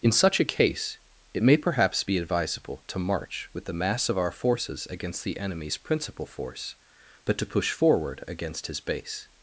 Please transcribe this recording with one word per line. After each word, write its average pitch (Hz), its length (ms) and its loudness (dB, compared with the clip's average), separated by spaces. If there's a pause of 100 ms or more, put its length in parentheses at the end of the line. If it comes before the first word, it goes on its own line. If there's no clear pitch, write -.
In 117 100 6
such - 280 4
a 156 60 4
case - 520 0 (360)
it 95 100 2
may 135 140 10
perhaps - 460 2
be 95 180 0
advisable 82 680 -2
to - 120 -6
march 92 540 -2
with - 140 -8
the 87 60 -4
mass 92 360 0
of 98 80 0
our 87 140 2
forces - 580 -2
against 90 360 -6
the 95 140 -4
enemy's 82 380 -4
principal - 480 -4
force, - 500 -10 (500)
but - 140 2
to - 80 -2
push - 240 0
forward 85 560 2
against 82 400 -8
his - 140 -8
base. - 480 -6 (140)